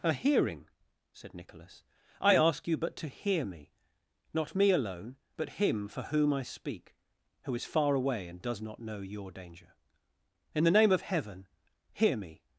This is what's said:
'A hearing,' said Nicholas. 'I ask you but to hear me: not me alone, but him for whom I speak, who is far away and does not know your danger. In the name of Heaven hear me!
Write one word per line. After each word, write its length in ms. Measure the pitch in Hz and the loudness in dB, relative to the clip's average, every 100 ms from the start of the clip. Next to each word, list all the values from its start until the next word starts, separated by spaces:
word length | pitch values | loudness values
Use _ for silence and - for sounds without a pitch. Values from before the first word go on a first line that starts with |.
'A 100 | 170 | 0
hearing,' 540 | 135 277 285 120 78 - _ _ _ _ | 2 4 4 2 -2 -14 _ _ _ _
said 200 | - 98 | -16 -12
Nicholas. 500 | 90 - 85 85 - _ _ _ _ | -12 -14 -16 -18 -20 _ _ _ _
'I 160 | 196 | 4
ask 320 | 190 160 151 - | 6 4 2 -4
you 100 | 160 | -2
but 180 | 143 - | -2 -6
to 100 | 151 | -12
hear 380 | - 202 185 | -6 -2 0
me: 280 | 110 85 73 _ _ _ _ _ _ | -2 -8 -16 _ _ _ _ _ _
not 220 | 160 147 190 | -4 -2 2
me 140 | 202 | 4
alone, 460 | 175 107 87 107 135 _ - | 4 0 -4 -10 -14 _ -8
but 140 | 123 | -8
him 380 | - 202 110 101 | 0 0 0 -4
for 160 | - | -8
whom 280 | 113 151 147 | -2 2 2
I 100 | 139 | 2
speak, 540 | 127 - 151 98 _ _ _ _ _ _ | -4 -8 -8 -10 _ _ _ _ _ _
who 100 | - | -6
is 120 | 120 - | -4 0
far 280 | 160 147 | 0 2
away 340 | 139 131 113 87 | 2 0 -2 -6
and 140 | 87 | -8
does 200 | 117 110 | -6 -6
not 180 | 107 110 | -8 -10
know 220 | 110 107 | -8 -8
your 300 | 98 104 98 | -8 -8 -10
danger. 440 | 92 90 82 85 _ _ _ _ _ _ _ _ | -12 -14 -16 -20 _ _ _ _ _ _ _ _
In 100 | 156 | 2
the 60 | 170 | 4
name 220 | 196 214 | 6 6
of 100 | 185 | 4
Heaven 460 | - 175 107 95 95 _ _ _ _ | 0 -4 -4 -12 -14 _ _ _ _
hear 240 | - 214 120 | 0 2 2
me! 280 | 90 80 _ | -6 -12 _